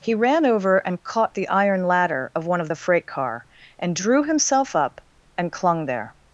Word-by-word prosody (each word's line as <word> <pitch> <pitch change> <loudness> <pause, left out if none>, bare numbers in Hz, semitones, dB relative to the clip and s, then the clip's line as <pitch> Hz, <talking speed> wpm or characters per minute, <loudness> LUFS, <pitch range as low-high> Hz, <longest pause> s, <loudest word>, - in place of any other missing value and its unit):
He 230 0 -1
ran 265 +7 +3
over 195 -5 +3
and 180 -2 -6
caught 225 0 -1
the 190 -2 -5
iron 195 -1 +2
ladder 180 -7 +1
of 160 +1 -3
one 175 0 0
of 165 - -8
the 165 - -4
freight 170 +2 0
car 130 -4 -6 0.3
and 175 -1 -3
drew 240 - +2
himself 285 -4 +2
up - - 0 0.4
and 175 -1 -3
clung 170 -4 0
there. 130 -3 -6
185 Hz, 200 wpm, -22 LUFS, 170-225 Hz, 0.4 s, ran